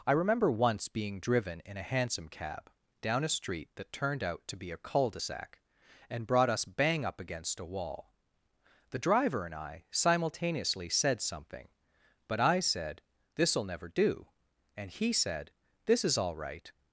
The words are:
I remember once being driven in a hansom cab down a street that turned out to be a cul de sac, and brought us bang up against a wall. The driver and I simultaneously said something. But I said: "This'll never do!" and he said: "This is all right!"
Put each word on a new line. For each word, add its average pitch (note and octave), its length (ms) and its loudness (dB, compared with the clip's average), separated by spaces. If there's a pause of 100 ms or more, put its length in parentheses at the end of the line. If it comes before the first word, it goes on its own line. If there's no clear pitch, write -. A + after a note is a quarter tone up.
I C3 60 6
remember G3 360 4
once A2+ 380 2
being G#2 320 -4
driven F#2 440 2
in G2 140 -10
a F#2+ 60 -6
hansom A#2+ 440 -2
cab - 440 -8 (300)
down A#2+ 220 2
a D#3+ 60 -2
street E2+ 460 -2
that - 160 -10
turned C#3 320 -2
out E2+ 240 -2
to G2+ 100 -10
be F2+ 140 -8
a E2 60 -8
cul C3+ 340 2
de - 100 -8
sac, - 400 -8 (500)
and A#2 180 -6
brought B2+ 220 6
us A2 160 0
bang D3 400 0
up F#2 140 -4
against E2+ 400 -6
a F#2 60 -6
wall. E2+ 480 -6 (800)
The B2+ 80 -4
driver F3 460 2
and E2 100 -8
I D#2 360 -10
simultaneously E3 960 0
said C3 320 2
something. D2 460 -8 (600)
But A2 100 -2
I D#3+ 220 4
said: D#2+ 400 -2 (340)
"This'll C3 300 2
never F2 240 -6
do!" - 400 0 (480)
and G2+ 120 -8
he A#3 220 -2
said: E2 400 -2 (360)
"This A#3 180 4
is D#3 120 2
all F2 200 -2
right!" D2+ 340 -8 (220)